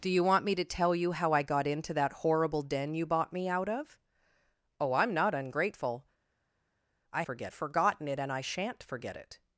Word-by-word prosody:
Do 185 Hz, -, -2 dB
you 180 Hz, -1 st, +4 dB
want 190 Hz, +1 st, +6 dB
me 200 Hz, -1 st, +1 dB
to 180 Hz, -1 st, 0 dB
tell 175 Hz, 0 st, +2 dB
you 175 Hz, +1 st, +1 dB
how 165 Hz, -1 st, +1 dB
I 145 Hz, -1 st, +5 dB
got 145 Hz, 0 st, 0 dB
into 155 Hz, +3 st, -3 dB
that 140 Hz, -3 st, +2 dB
horrible 160 Hz, -1 st, +1 dB
den 140 Hz, +2 st, -3 dB
you 165 Hz, +1 st, -1 dB
bought 165 Hz, 0 st, +1 dB
me 180 Hz, +1 st, -3 dB
out 185 Hz, +2 st, 0 dB
of? 290 Hz, +7 st, -5 dB, 0.8 s
Oh, -, -, +1 dB
I'm -, -, +4 dB
not 210 Hz, +1 st, +3 dB
ungrateful! 135 Hz, -, -2 dB, 1.1 s
I -, -, 0 dB
forget -, -, -7 dB
forgotten 150 Hz, -, +1 dB
it 140 Hz, 0 st, -3 dB
and 135 Hz, 0 st, -3 dB
I 130 Hz, 0 st, -2 dB
shan't 190 Hz, -, -4 dB
forget -, -, -8 dB
it." -, -, -16 dB
160 Hz, 200 wpm, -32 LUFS, 145-185 Hz, 1.1 s, want